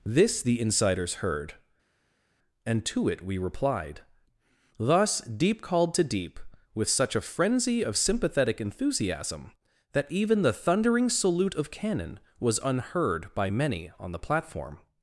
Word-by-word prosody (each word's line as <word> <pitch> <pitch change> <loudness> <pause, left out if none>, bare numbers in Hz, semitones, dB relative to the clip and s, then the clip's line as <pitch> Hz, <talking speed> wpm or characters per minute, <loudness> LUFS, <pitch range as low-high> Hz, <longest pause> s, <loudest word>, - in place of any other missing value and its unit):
This 145 - +4
the 120 -2 +1
insiders 95 -6 +2
heard, 75 0 -5 1.1
and 115 -2 -1
to - - 0
it - - -2
we 95 +1 -5
replied. 90 - -3 0.8
Thus 170 - +3
deep 170 - -1
called 170 -1 +1
to 180 - +5
deep 95 - -5 0.3
with - - -1
such - - +3
a - - +1
frenzy 235 +6 +1
of - - -1
sympathetic 150 - +2
enthusiasm 265 - -3 0.4
that 145 +1 -1
even 215 +3 +2
the - - +4
thundering 235 +7 +2
salute 195 -5 +2
of 150 0 -4
cannon 210 - -5 0.2
was 115 -2 +2
unheard 135 - -2
by 100 -2 -1
many 100 - -2
on 90 - -11
the 85 - -8
platform. 85 - -4
140 Hz, 140 wpm, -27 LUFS, -, 1.1 s, to